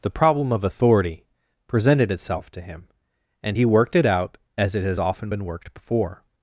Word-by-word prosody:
The - - -3
problem 150 -5 +2
of 110 -3 -1
authority 95 -5 +2 0.4
presented 125 0 +3
itself 95 - -6
to 90 - -14
him, 85 0 -16 0.6
and 105 0 -4
he 120 +2 +2
worked 115 +7 +4
it 170 - +5
out 90 0 0 0.2
as 100 0 0
it 100 -3 -2
has 95 -2 -2
often 95 +5 -3
been 105 -1 -5
worked 85 0 -11
before. 110 -6 -4
105 Hz, 185 wpm, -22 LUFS, 90-120 Hz, 0.6 s, it